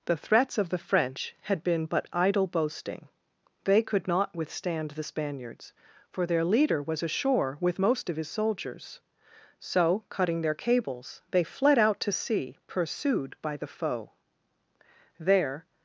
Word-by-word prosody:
The 170 Hz, -, +1 dB
threats 230 Hz, -, +3 dB
of 200 Hz, -4 st, +1 dB
the 180 Hz, -, -1 dB
French 155 Hz, -8 st, 0 dB
had 195 Hz, -5 st, -2 dB
been 165 Hz, -2 st, +1 dB
but 160 Hz, -, -1 dB
idle 190 Hz, +2 st, +3 dB
boasting; 160 Hz, -3 st, -4 dB, 0.6 s
they 200 Hz, +3 st, +6 dB
could 200 Hz, -5 st, -1 dB
not 185 Hz, +3 st, +1 dB
withstand 160 Hz, -1 st, -4 dB
the 155 Hz, +1 st, -6 dB
Spaniards, 145 Hz, -6 st, -7 dB, 0.4 s
for 180 Hz, -, -2 dB
their 165 Hz, -1 st, +1 dB
leader 215 Hz, -, +3 dB
was 160 Hz, +2 st, -3 dB
ashore 165 Hz, -, +1 dB
with 180 Hz, +2 st, 0 dB
most 235 Hz, +6 st, +2 dB
of 170 Hz, -3 st, -3 dB
his 160 Hz, -1 st, -4 dB
soldiers. 215 Hz, +2 st, -4 dB, 0.6 s
So 180 Hz, +4 st, +2 dB
cutting 170 Hz, -3 st, 0 dB
their 155 Hz, -1 st, +2 dB
cables 155 Hz, -, -2 dB
they 180 Hz, -1 st, +4 dB
fled 275 Hz, -, +4 dB
out 215 Hz, -1 st, +4 dB
to 205 Hz, -, 0 dB
sea 145 Hz, -, -2 dB
pursued 180 Hz, -, -2 dB
by 150 Hz, -1 st, -4 dB
the -, -, -7 dB
foe. -, -, -4 dB, 1.1 s
There 165 Hz, -5 st, +2 dB
175 Hz, 150 wpm, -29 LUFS, 155-200 Hz, 1.1 s, they